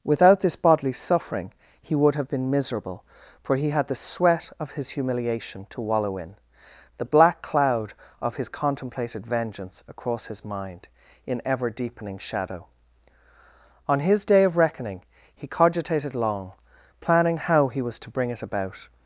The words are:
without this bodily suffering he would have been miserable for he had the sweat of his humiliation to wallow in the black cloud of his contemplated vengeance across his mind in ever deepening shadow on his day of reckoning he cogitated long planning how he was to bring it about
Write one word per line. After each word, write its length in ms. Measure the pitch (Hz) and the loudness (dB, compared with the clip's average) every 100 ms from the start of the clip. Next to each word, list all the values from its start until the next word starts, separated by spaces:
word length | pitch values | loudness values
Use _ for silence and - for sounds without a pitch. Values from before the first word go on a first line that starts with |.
without 380 | - 147 180 196 | 0 6 8 8
this 140 | 185 | 2
bodily 380 | - 170 160 135 | 2 4 4 2
suffering 600 | 123 - 175 - 104 92 _ _ _ | 0 2 0 0 -8 -8 _ _ _
he 140 | - | -4
would 220 | 147 147 | 2 4
have 120 | 147 131 | 2 -4
been 220 | 131 131 | -4 0
miserable 560 | 139 131 110 95 92 _ - - _ | 0 0 -4 -8 -14 _ -20 -20 _
for 120 | - | -2
he 140 | 135 151 | 0 0
had 180 | 151 135 | -2 0
the 80 | |
sweat 560 | 131 - - 175 165 - - | 2 2 4 4 2 -4 -12
of 120 | 151 | -10
his 180 | - 131 | -6 -6
humiliation 800 | - 131 123 117 117 - 98 95 | -4 -2 -2 -2 -4 -6 -10 -12
to 120 | - | -8
wallow 360 | 107 110 104 95 | -2 0 0 -4
in 200 | 85 101 _ _ - - _ - | -10 -16 _ _ -20 -20 _ -10
the 80 | |
black 380 | 120 151 165 - | 2 6 6 4
cloud 500 | - 151 139 120 107 - - _ | -4 0 2 0 -4 -12 -20 _
of 180 | 120 - | -6 -4
his 120 | 120 | -8
contemplated 760 | - 147 139 127 - 117 107 117 | -4 -4 -4 -8 -8 -8 -8 -4
vengeance 560 | 117 113 101 92 - - | -4 -4 -8 -12 -14 -18
across 380 | - 123 117 | -10 -6 -4
his 180 | - 107 | -6 -8
mind 440 | 104 101 95 87 - _ - - - | -8 -8 -8 -12 -20 _ -20 -18 -6
in 120 | 123 | -6
ever 240 | - 127 123 | -4 -4 -4
deepening 480 | 113 120 - 104 95 | -4 -8 -8 -12 -8
shadow 500 | - 107 92 90 - _ _ _ _ _ _ _ _ _ _ _ - | -6 -4 -6 -8 -14 _ _ _ _ _ _ _ _ _ _ _ -2
on 120 | 139 | 0
his 260 | 160 208 | 2 0
day 180 | - 196 | 4 4
of 140 | 190 170 | 4 4
reckoning 480 | 160 - 117 92 _ _ _ | 2 0 -10 -10 _ _ _
he 120 | _ 147 | _ -12
cogitated 680 | - 170 170 156 156 139 | 2 4 4 -2 -4 -2
long 380 | 127 110 101 95 - _ _ _ _ | -2 -2 -2 -8 -16 _ _ _ _
planning 380 | - 170 170 165 | 2 2 2 -2
how 300 | - 160 135 | 2 2 4
he 140 | 123 | 0
was 180 | 120 - | -4 -6
to 100 | - | -6
bring 220 | 131 123 | -4 -4
it 100 | 117 | -4
about 460 | 104 101 95 - - _ | -6 -4 -4 -8 -20 _